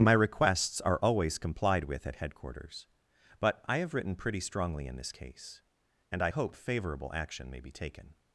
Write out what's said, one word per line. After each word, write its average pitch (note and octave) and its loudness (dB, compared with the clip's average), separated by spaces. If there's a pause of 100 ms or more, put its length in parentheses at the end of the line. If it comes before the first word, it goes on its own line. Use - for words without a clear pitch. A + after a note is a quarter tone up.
My A2+ 8
requests G#2+ 4
are F2+ 2
always G2+ 2
complied F2+ 2
with C#2 -6
at C2+ -8
headquarters, - -10 (520)
but - 2
I B2+ 0
have E3 -2
written G2 0
pretty G#2 -2
strongly E2+ -4
in B1+ -8
this B1+ -8
case, - -16 (500)
and F2+ 0
I E2+ 4
hope G#2 0
favorable E2+ -4
action D2+ -6
may B1+ -10
be C2 -14
taken." - -10 (180)